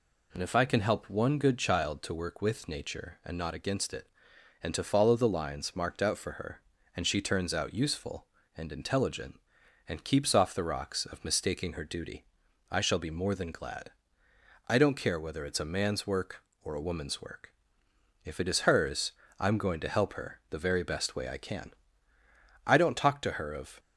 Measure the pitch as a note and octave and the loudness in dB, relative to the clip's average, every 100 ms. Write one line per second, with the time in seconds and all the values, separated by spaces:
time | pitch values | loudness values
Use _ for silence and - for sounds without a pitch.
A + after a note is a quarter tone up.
0 | _ _ _ - F2+ A#2+ C3 A#2+ G#2 G#2 | _ _ _ -8 0 2 4 2 4 0
1 | - G2 B2 D3 C#3 A#2+ - F2+ D2+ D2 | 0 0 2 4 2 2 2 2 0 -4
2 | - E2 E2+ - G#2 A2+ - D2+ - - | -6 -6 -6 -2 -2 -2 -6 -8 -6 -10
3 | E2+ - - F2 E2+ E2 - G2 - - | -12 -14 -8 -4 -4 -4 -4 -2 -4 -6
4 | - _ _ - - _ E2+ D#2+ - G#2 | -12 _ _ -20 -20 _ -4 -4 2 6
5 | A2 A#2+ A#2+ E2+ D2 C#2+ - F#2 F2 - | 6 6 4 2 -2 -6 -6 -2 -4 0
6 | G2+ F2+ - - - - _ _ _ - | 0 0 -8 -10 -12 -12 _ _ _ -4
7 | F2 G2+ - G2 F2+ E2 C#2+ G2+ C#3+ - | 0 0 0 0 0 -2 -2 -2 -2 -2
8 | - - _ _ _ - D#2+ D2 - C3+ | -8 -12 _ _ _ -10 -8 -8 -2 0
9 | G2 - C#2 - _ _ _ _ - E2 | 0 -2 -10 -14 _ _ _ _ -10 -8
10 | - C#3 C3+ G#2+ F#2 - E2 C2+ C#2+ - | 2 2 6 4 4 0 -2 -4 -4 -6
11 | - - - - F#2+ F2+ F2 E2+ D2+ F2 | -6 -8 -2 0 0 -2 -4 -6 -6 -6
12 | E2 - _ _ _ _ _ F2+ - F#2 | -8 -12 _ _ _ _ _ -2 2 0
13 | E2 E2 F#2+ F#2+ E2+ - B1+ - - _ | 0 -2 -2 -2 -4 -6 -10 -10 -14 _
14 | _ _ _ _ _ - - B2 D3 C3+ | _ _ _ _ _ -20 0 4 6 4
15 | - E2+ D#2+ D#2 C#2+ - D#2+ F#2 G2+ G#2 | 0 0 -4 -6 -6 -4 -2 0 0 0
16 | - F#2+ - - _ _ - D2+ E2+ E2+ | 0 -2 -2 -12 _ _ -8 -4 -2 -4
17 | C#2+ - - - - _ _ _ _ _ | -4 -8 -10 -16 -18 _ _ _ _ _
18 | _ _ - E2+ F2+ E2+ - B2 D2 - | _ _ -12 -2 0 4 4 4 2 -2
19 | - _ - - G2 G#2+ G2 E2 D2+ A2 | -6 _ -20 -2 2 2 0 -2 0 0
20 | G2 - - - _ D#2+ F2+ F#2 F2 F2 | 0 -2 -10 -14 _ -2 2 2 0 -4
21 | - - B1+ C2+ - G2+ - - _ _ | -4 -6 -6 -8 -8 -10 -10 -20 _ _
22 | _ _ _ _ - - - C#3 E3+ A#2+ | _ _ _ _ -20 -10 6 6 6 6
23 | C#3+ C#3 G2 E2+ D2+ D2 - - _ | 4 4 -4 -2 -4 -6 -10 -16 _